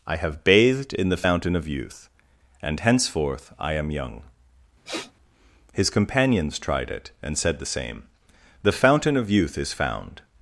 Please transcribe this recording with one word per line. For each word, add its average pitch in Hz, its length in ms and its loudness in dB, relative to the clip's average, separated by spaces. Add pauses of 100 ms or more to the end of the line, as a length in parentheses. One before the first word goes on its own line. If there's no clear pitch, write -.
I 82 80 -4
have 80 280 -6
bathed 120 500 6
in 92 160 0
the 90 140 0
Fountain 87 360 0
of 78 100 -4
Youth, 67 420 -10 (540)
and 78 160 -4
henceforth 82 800 0
I 78 140 -4
am 76 180 -4
young." 64 320 -8 (1500)
His 98 160 0
companions 107 680 0
tried 65 320 -4
it, - 220 -12 (100)
and 78 160 -4
said 76 220 0
the - 60 -10
same: 58 400 -8 (580)
"The 104 80 4
Fountain 147 460 4
of 107 160 0
Youth 92 260 2
is 71 140 -6
found." 52 500 -6 (200)